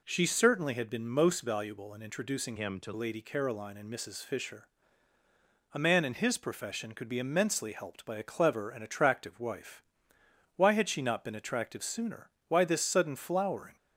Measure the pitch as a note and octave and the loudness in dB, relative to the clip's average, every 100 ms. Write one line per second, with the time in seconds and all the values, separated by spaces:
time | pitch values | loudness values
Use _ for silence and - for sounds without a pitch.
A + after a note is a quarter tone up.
0 | - - E3+ - A#3 G#3 D3 A#2+ A2+ A#2 | -4 0 2 6 6 6 0 -2 -4 -6
1 | A#2 C3 F3 F3 A#2 G#2+ G#2 G2+ G2+ G#2 | -2 4 4 4 -2 -2 -2 -8 -12 -12
2 | G#2+ - A#2 C3+ B2 A2 G#2 F#2+ - G#2+ | -12 -8 -6 -4 -4 -6 -6 -6 -8 -6
3 | A#2 A2 - C#3+ C3+ G#2+ G2+ G2+ G#2 A#2 | -4 -6 -6 -2 -2 -4 -8 -12 -10 -10
4 | - F#2+ - C3 - G#2+ _ _ _ _ | -8 -10 -6 -6 -6 -12 _ _ _ _
5 | _ _ _ _ _ _ _ D3 D#3+ F3+ | _ _ _ _ _ _ _ 0 4 4
6 | C#3+ A#2 A#3+ A#3 - - A2 - A2+ A2 | 4 0 0 0 -6 -6 -8 -8 -10 -10
7 | A2+ B2 C3 D#3+ G#3 - A2 - F#2+ - | -4 -2 0 2 2 0 -4 -8 -12 -12
8 | - G#2+ - - E3 A2+ G#2 B2 A2 - | -10 -8 -8 4 4 4 -6 -10 -10 4
9 | C#3+ B2+ - - A#2 F#2 - - _ _ | 4 4 -6 -6 -6 -6 -10 -20 _ _
10 | _ _ _ _ _ - G3 G#3+ G3+ - | _ _ _ _ _ 6 6 6 0 0
11 | B2+ A2 - G#2+ - B2 A2+ G#2 - - | 0 0 -4 -8 -4 -4 -4 -6 -6 -4
12 | A3+ - - _ _ E3 F3 D#3+ - F#3+ | -6 -6 -16 _ _ 4 4 2 4 2
13 | D#3 C3 - F3 G3 A#2 - _ _ | 2 -4 -2 0 0 -2 -8 _ _